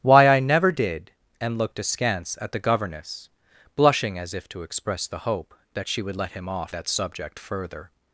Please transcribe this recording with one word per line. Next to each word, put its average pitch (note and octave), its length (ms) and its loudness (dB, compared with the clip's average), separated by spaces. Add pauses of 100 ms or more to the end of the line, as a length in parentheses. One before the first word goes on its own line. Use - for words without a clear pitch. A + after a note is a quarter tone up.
Why, C3+ 240 10
I C3+ 120 6
never D#3 320 2
did,' F2+ 400 -4 (280)
and A#2 200 -4
looked A2 180 -4
askance G2+ 640 -4
at A2 120 -10
the A2 60 -6
governess, G2+ 720 -4 (460)
blushing C3+ 420 2
as F2 160 -8
if F#2+ 160 -10
to F2 140 -10
express - 420 -6
the - 240 -8
hope G2 240 -6 (220)
that G2 120 -8
she - 140 -4
would F#2+ 160 -6
let F#2+ 140 -6
him F#2 180 -10
off F#2 220 -6
that E2+ 180 -8
subject - 500 -6
further. F2+ 520 -10 (220)